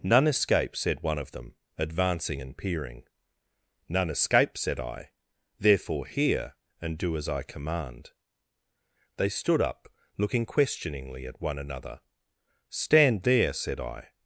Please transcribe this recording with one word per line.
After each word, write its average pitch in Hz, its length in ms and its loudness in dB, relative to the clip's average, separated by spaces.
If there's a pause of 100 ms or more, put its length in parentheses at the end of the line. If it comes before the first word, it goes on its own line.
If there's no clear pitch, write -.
"None 117 220 6
escape," 98 500 2
said - 280 -2
one 78 160 0
of 67 120 -8
them, 60 240 -12 (220)
advancing 80 640 -2
and 65 160 -10
peering. 69 480 -6 (840)
"None 90 200 2
escape," 120 460 2
said 69 240 -4
I. 58 300 -8 (500)
"Therefore 90 460 4
hear 87 500 -2 (240)
and 82 180 -4
do 82 200 -2
as 76 100 -4
I 71 160 -2
command." 71 680 -6 (1040)
They 101 120 2
stood 156 320 2
up, - 300 -4 (260)
looking 113 280 0
questioningly 67 800 -2
at 64 160 -10
one 76 160 -2
another. 65 440 -8 (680)
"Stand 135 540 4
there," 110 300 4
said 67 260 -4
I. 58 300 -8 (160)